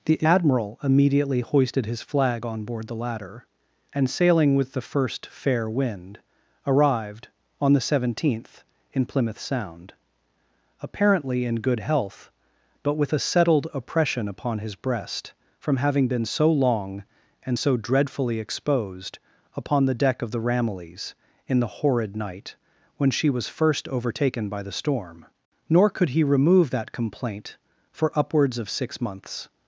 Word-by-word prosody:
The 160 0 +2
admiral 140 - +3
immediately 140 -1 +4
hoisted 130 -1 +1
his 115 +1 -5
flag 125 -5 0
on 110 -2 -5
board 110 0 -7
the 115 - -7
latter, 115 -4 -7 0.5
and 135 -2 +1
sailing 165 -3 +4
with 135 -1 +1
the 130 - -4
first 130 +1 -3
fair 120 -5 -2
wind, 105 -6 -4 0.5
arrived, 125 -6 +2 0.3
on 140 -1 +5
the 140 - +5
seventeenth, 125 -2 -1 0.3
in 130 - +1
Plymouth 120 -4 -2
Sound, 95 -8 -6 0.9
apparently 145 -12 +1
in 115 -1 -1
good 125 0 0
health, 130 -6 -3 0.5
but 145 +1 -1
with 145 0 0
a 150 - +2
settled 165 -2 +3
oppression 135 -3 -1
upon 110 +3 -5
his 105 0 -7
breast, 120 +2 -5 0.3
from 140 -2 0
having 140 0 +2
been 120 -2 -1
so 155 +8 +3
long 110 -9 0 0.4
and 125 -2 -1
so 130 +1 +2
dreadfully 130 -1 0
exposed 105 -5 -3 0.4
upon 140 -2 +2
the 130 - +1
deck 130 0 +1
of 115 - -4
the 120 - -3
Ramillies 110 -8 -3 0.4
in 130 - +3
the 120 +3 -3
horrid 120 -8 +1
night 100 -3 -8 0.4
when 140 -1 +3
she 150 - +2
was 125 -5 -1
first 155 -3 0
overtaken 125 -3 -1
by 100 0 -6
the 100 - -10
storm; 95 - -4 0.4
nor 185 +6 +6
could 180 -7 0
he 160 +4 +3
remove 145 +3 +5
that 115 -4 -4
complaint 110 -2 -6 0.3
for 155 -1 -2
upwards 145 -4 +2
of 105 -3 -5
six 130 -1 -4
months. 100 -5 -7
125 Hz, 150 wpm, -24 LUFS, 110-140 Hz, 0.9 s, nor